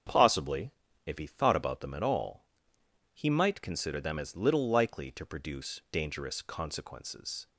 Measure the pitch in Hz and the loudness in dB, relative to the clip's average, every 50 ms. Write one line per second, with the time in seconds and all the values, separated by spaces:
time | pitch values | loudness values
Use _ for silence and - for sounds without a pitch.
0 | _ - - 143 127 113 - 92 71 71 69 71 95 135 _ _ _ _ _ _ | _ 2 8 8 8 8 8 4 0 -2 -2 -4 -4 -8 _ _ _ _ _ _
1 | _ - 73 78 78 - _ - 139 131 - - 67 65 65 - - 69 67 76 | _ -8 -8 -8 -8 -10 _ 2 4 4 4 4 2 -2 -4 -4 -8 -8 -6 -2
2 | 101 135 131 80 - - - - _ _ _ _ _ _ _ _ _ _ _ _ | -2 0 0 -2 -2 -6 -10 -14 _ _ _ _ _ _ _ _ _ _ _ _
3 | _ _ _ - - 151 147 156 185 202 202 - - 98 85 - - 80 71 73 | _ _ _ -2 0 2 2 4 2 2 0 -4 -8 -6 -6 -4 -4 -4 -4 -2
4 | 71 - 78 76 73 - - 85 104 135 151 151 131 117 113 117 117 110 - - | -4 -2 -4 -4 -6 -6 -6 2 2 4 4 4 2 4 4 4 4 4 -2 -10
5 | 71 67 - - - - - 80 71 78 71 69 65 - - - _ _ - 82 | -10 -10 -8 -12 -10 -8 -8 -8 -6 -6 -8 -6 -8 -10 -10 -12 _ _ -2 -2
6 | 78 76 - - 69 - - - - - - - 80 78 - - - - - 62 | -2 -2 -4 -6 -8 -6 -8 -8 -10 -10 -8 -6 -6 -6 -6 -10 -10 -12 -16 -14
7 | - - - 50 - - - - - _ _ | -12 -12 -14 -10 -10 -10 -10 -10 -12 _ _